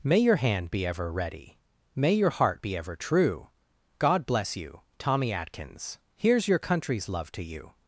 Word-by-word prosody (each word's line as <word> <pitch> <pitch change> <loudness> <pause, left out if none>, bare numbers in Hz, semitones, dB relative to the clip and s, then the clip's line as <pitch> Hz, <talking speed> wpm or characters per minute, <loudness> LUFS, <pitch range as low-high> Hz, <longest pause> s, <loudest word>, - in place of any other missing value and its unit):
May 155 +7 +5
your 230 -2 +6
hand 100 - 0
be 100 - -2
ever 85 -1 -4
ready! 90 -1 -7 0.4
May 145 +7 +3
your 205 -4 +4
heart - - +1
be 100 -4 -4
ever 85 +1 -8
true! - - +1 0.5
God - - +3
bless - - -1
you, - - -12
Tommy 135 -4 0
Atkins! 85 -4 -8 0.2
Here's 230 -1 +3
your 190 -4 +4
country's 135 - -2
love 85 -3 -6
to 90 - -8
you! 80 -2 -12
105 Hz, 175 wpm, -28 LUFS, -, 0.5 s, your